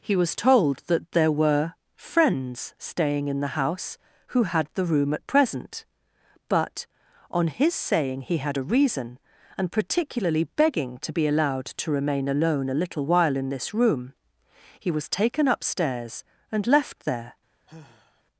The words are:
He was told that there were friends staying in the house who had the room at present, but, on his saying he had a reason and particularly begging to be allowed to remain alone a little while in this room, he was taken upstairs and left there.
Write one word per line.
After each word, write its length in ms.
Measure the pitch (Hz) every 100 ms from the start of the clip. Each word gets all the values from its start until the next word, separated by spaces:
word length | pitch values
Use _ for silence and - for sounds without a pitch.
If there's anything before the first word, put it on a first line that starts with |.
He 140 | -
was 200 | 190 170
told 440 | - 254 262 151 139 -
that 260 | 165 165
there 180 | 170 160
were 440 | 151 156 147 165 - _
friends 800 | _ - - 302 143 127 120 - _
staying 500 | - - 151 147 143
in 140 | 139
the 180 | 139 147
house 380 | 139 180 - - _ _ _
who 160 | 247
had 240 | 185 165 151
the 120 | - 180
room 260 | 151 143
at 140 | 151 -
present, 580 | 285 269 127 - - - _ _ _ _ _ _
but, 380 | 175 160 - - _ _ _ _
on 180 | - 170
his 260 | - 311
saying 480 | - - 180 135 131
he 160 | 127 165
had 200 | 143 139
a 60 |
reason 560 | 135 247 285 - 120 123 _ _ _ -
and 140 | 185
particularly 720 | 220 185 - 320 247 185 156
begging 540 | 160 - 311 - 127 127
to 160 | -
be 140 | 160 151
allowed 380 | 151 147 135
to 260 | 127 - -
remain 360 | 143 143 139 135
alone 420 | 143 165 147 131
a 100 | 135
little 260 | 175 156
while 320 | 139 175 160 135
in 100 | 135
this 260 | 135 -
room, 400 | 214 240 131 123 - _ _ _ _ - -
he 100 | -
was 160 | 151 -
taken 400 | - 226 - 277
upstairs 760 | - - - 151 123 117 - _ _ _
and 160 | 214 208
left 380 | 285 277 -
there. 300 | - 120 117 - _ _ _ 160 139 _ _ _ _